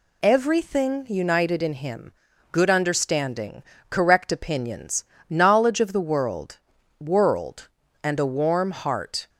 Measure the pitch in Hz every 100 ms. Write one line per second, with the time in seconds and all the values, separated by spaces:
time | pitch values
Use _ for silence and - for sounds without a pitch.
0 | _ _ 196 262 269 330 330 285 262 269
1 | 262 190 175 170 170 170 165 135 139 117
2 | - _ _ _ _ 160 185 185 175 175
3 | - 156 135 117 104 120 - - _ -
4 | 175 180 - 160 - 147 120 104 71 -
5 | - _ _ 160 180 214 233 220 208 196
6 | 160 151 123 85 73 - _ _ _ _
7 | 147 190 190 92 73 - - _ _ _
8 | 151 147 139 131 156 175 190 175 147 117
9 | - - -